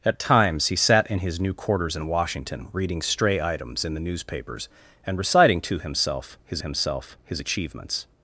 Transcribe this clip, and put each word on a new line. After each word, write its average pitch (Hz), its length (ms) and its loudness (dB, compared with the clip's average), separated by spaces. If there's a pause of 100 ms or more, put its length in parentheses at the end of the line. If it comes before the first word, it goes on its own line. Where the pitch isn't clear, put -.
At 110 140 2
times 98 500 4
he 92 80 0
sat 110 360 6
in 98 80 0
his 87 200 -4
new 95 140 0
quarters 87 420 -2
in 78 120 -6
Washington 78 680 -4
reading 87 300 -2
stray 101 360 2
items 76 460 -4
in 80 80 -4
the 78 60 -4
newspapers 80 680 -6 (380)
and 95 100 -2
reciting 107 460 6
to - 160 -2
himself 71 680 -4
his - 160 -8
himself 73 640 -4
his - 160 -8
achievements. - 680 -6 (180)